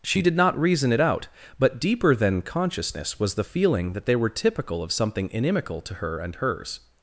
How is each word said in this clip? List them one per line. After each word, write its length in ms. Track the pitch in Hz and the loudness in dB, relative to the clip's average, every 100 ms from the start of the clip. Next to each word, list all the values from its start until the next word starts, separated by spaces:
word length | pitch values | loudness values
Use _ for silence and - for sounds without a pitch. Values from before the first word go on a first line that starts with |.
She 180 | - 196 | 0 2
did 140 | 180 | 2
not 240 | 165 180 - | 4 2 2
reason 320 | 170 170 131 | 2 2 2
it 80 | 117 | 4
out, 280 | 160 95 - - - - | 2 0 -6 -20 -20 0
but 200 | 135 120 | 0 2
deeper 360 | 175 233 180 | -2 2 2
than 260 | 120 101 92 | 4 4 2
consciousness 760 | - 165 180 - 82 78 73 - | -2 -2 -2 -4 -6 -6 -8 -2
was 160 | 104 | -2
the 80 | - | -2
feeling 520 | - 180 190 107 90 | -4 2 2 2 -2
that 120 | 95 | -4
they 100 | - | 0
were 140 | 123 113 | 2 0
typical 540 | - 226 220 - 85 | 0 -2 -2 -6 -6
of 100 | 85 | -4
something 360 | - 110 101 95 | -2 -2 -2 -4
inimical 500 | 110 139 196 - 80 | -2 0 -2 -4 -8
to 140 | - | -8
her 240 | 92 82 80 | -8 -6 -4
and 180 | 87 82 | -8 -4
hers. 440 | 131 90 - - _ _ | -4 -4 -10 -16 _ _